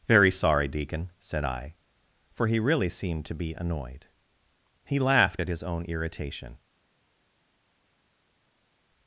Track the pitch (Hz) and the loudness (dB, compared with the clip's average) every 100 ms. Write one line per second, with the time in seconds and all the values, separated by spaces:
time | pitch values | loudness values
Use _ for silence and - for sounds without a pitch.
0 | - 110 95 - 85 73 71 76 73 80 | 6 6 8 4 2 4 2 -4 -4 -6
1 | 87 _ - 80 69 62 69 - _ _ | -8 _ -6 -4 -2 -6 -10 -16 _ _
2 | _ _ _ - 113 113 113 156 90 - | _ _ _ -2 0 2 2 2 0 -2
3 | 92 80 78 78 82 78 87 78 64 65 | -4 -4 -6 -6 -6 -4 -4 -4 -6 -14
4 | - _ _ _ _ _ _ _ - 143 | -20 _ _ _ _ _ _ _ -4 -2
5 | 131 135 92 - 85 85 87 85 85 82 | 4 4 4 2 -4 -4 -4 -6 -4 -4
6 | 80 - 71 - 58 69 _ _ _ _ | -4 -6 -10 -10 -14 -18 _ _ _ _
7 | _ _ _ _ _ _ _ _ _ _ | _ _ _ _ _ _ _ _ _ _
8 | _ _ _ _ _ _ _ _ _ _ | _ _ _ _ _ _ _ _ _ _